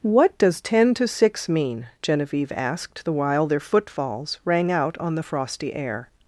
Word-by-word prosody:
"What 265 - +5
does 180 -5 +4
ten 230 +2 +4
to 245 +1 +1
six 220 -1 +2
mean?" 135 -9 -1 0.2
Genevieve 145 -2 -1
asked, 140 +7 -5
the 165 - -1
while 145 +1 +1
their 150 -1 0
footfalls 145 - -2
rang 175 0 +2
out 165 -1 0
on 170 0 -3
the 160 - -2
frosty 140 -5 -5
air. 125 -5 -6
160 Hz, 170 wpm, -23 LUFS, 140-185 Hz, 0.2 s, What